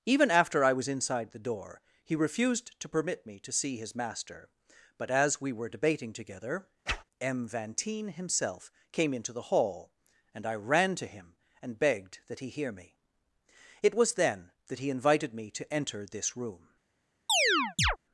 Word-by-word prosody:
Even 275 +5 +6
after 170 -4 +6
I 130 0 +7
was 130 +1 -2
inside 125 -5 -1
the 115 -3 -16
door, - - -7 0.2
he 160 - -2
refused 235 +10 0
to 160 - -8
permit 160 -1 -2
me 105 -3 -14
to 130 - -14
see 135 -1 +1
his 110 -1 -10
master; 120 -3 -7 0.5
but - - -6
as 140 +2 +4
we 135 0 -3
were 115 -1 -6
debating 150 -6 0
together, - - -8 0.5
M. 125 -2 -2
Vantine 120 - -4
himself 180 -2 -2 0.2
came 160 -4 +2
into 120 -5 -5
the - - -9
hall, - - +1 0.4
and - - -12
I 110 - -2
ran 155 - +3
to - - -5
him 95 -3 -19 0.3
and 120 -4 -9
begged 95 -11 +1
that - - -10
he 130 - -7
hear 145 +4 -5
me. - - -19 0.8
It 415 - +5
was 235 -1 +5
then 95 - +1 0.2
that 130 -1 -8
he 140 +1 -2
invited 150 +1 +3
me 110 -2 -10
to 110 - -8
enter 125 -9 -3
this 100 +1 -3
room." 110 -10 -10
130 Hz, 170 wpm, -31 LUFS, 110-155 Hz, 0.8 s, I